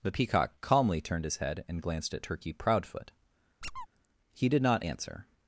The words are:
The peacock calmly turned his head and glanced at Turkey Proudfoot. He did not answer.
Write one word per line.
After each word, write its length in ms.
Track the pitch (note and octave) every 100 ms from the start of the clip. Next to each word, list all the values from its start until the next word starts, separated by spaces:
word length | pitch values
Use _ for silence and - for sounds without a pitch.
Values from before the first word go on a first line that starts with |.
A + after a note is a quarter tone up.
The 80 | G2
peacock 520 | - B2 F#2 C2 _
calmly 400 | - C#3 A#2+ E2
turned 240 | - E2+
his 120 | D#2 -
head 280 | C#2+ D2+ -
and 160 | E2+
glanced 320 | E2+ D#2+ -
at 80 | -
Turkey 320 | - - E2
Proudfoot. 580 | - - A2 - - - _ _ _ _ _ C6+ C6 A#5 _ _ _ _
He 160 | - B2+
did 120 | C#3+
not 220 | C3 A#2
answer. 460 | E2+ B1+ - - - _